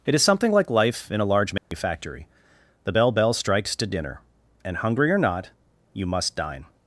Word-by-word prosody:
It 145 - +2
is 150 - +5
something 200 +5 +5
like 205 -5 +4
life 115 0 +1
in 105 0 -1
a - - +1
large 100 0 +1
manufactory. - - -7 0.6
The - - -3
bell 115 +3 +5
bell 110 0 +2
strikes 105 -1 0
to 115 - -2
dinner, 80 -9 -7 0.4
and 90 -2 -6
hungry 120 +8 +1
or 200 - +3
not, 90 - -1 0.4
you 95 -1 -6
must 90 0 -2
dine. - - -7
110 Hz, 190 wpm, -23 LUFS, 95-135 Hz, 0.6 s, is